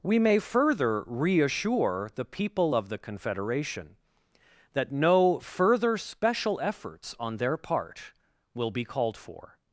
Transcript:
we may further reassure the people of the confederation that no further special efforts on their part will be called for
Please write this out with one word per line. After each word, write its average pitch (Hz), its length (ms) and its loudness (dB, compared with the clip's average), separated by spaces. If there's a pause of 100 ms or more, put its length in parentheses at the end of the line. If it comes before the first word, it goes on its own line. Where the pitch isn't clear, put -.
we 208 160 2
may 214 200 4
further 175 640 2
reassure 139 1120 0
the 127 100 -4
people 185 500 0
of 104 160 0
the 104 100 -6
confederation 104 960 -6 (760)
that 131 200 -2
no 175 460 6
further 226 580 0
special 220 640 -2
efforts - 580 -8
on 113 180 -6
their 123 200 0
part - 560 -6 (420)
will 117 160 -2
be 120 140 -4
called 117 320 -2
for - 420 -18 (140)